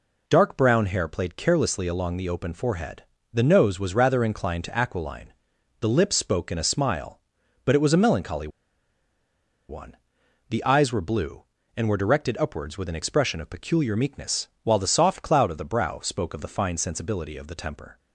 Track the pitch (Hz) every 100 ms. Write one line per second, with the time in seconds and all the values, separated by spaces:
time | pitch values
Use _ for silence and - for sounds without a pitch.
0 | _ _ _ 147 196 - 131 117 101 92
1 | 80 - 90 - - 170 110 - 90 87
2 | 87 90 90 87 90 85 123 87 76 -
3 | _ _ _ 117 127 190 113 92 98 98
4 | 131 127 113 104 92 85 - 117 123 92
5 | 76 65 78 _ _ _ _ _ 110 131
6 | 175 - - 92 - 85 - - 135 80
7 | 60 - _ _ _ _ - 143 151 165
8 | 226 143 78 76 78 _ _ _ _ _
9 | _ _ _ _ _ _ - 73 - -
10 | _ _ _ _ _ 113 131 139 135 120
11 | 87 110 76 - _ _ _ - 110 101
12 | 98 151 135 110 151 80 73 - 87 82
13 | - 151 131 82 78 - - 165 127 104
14 | 123 - - - - _ 113 107 95 -
15 | 180 - - 147 107 78 76 113 80 69
16 | - - 85 76 - - 95 85 90 80
17 | 82 98 78 69 73 82 80 71 - -
18 | _